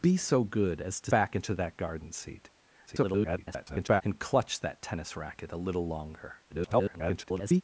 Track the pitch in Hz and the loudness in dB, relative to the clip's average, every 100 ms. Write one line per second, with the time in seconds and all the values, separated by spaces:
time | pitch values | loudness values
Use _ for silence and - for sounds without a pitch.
0 | 175 185 - 135 110 110 98 76 87 - | 4 4 4 2 4 2 2 0 -4 -6
1 | - 117 98 98 - 92 87 - 85 80 | 2 4 4 0 -2 -2 -2 -2 -6 -4
2 | 80 - - - - _ _ _ - - | -10 -12 -12 -14 -18 _ _ _ -8 0
3 | 104 98 104 87 - - - 98 - 101 | 2 2 2 -2 -4 -10 -6 -6 2 2
4 | 107 95 - 131 - - 80 - - 82 | 2 -4 2 2 2 -4 -6 -6 -6 -6
5 | 82 - 76 - 82 85 90 90 85 78 | -6 -10 -10 -10 -10 -6 -2 -2 -2 -4
6 | 78 78 76 - _ 78 90 - 95 - | -8 -12 -16 -18 _ -6 2 2 2 -2
7 | 85 87 - 90 101 180 | -2 -2 -2 -4 2 4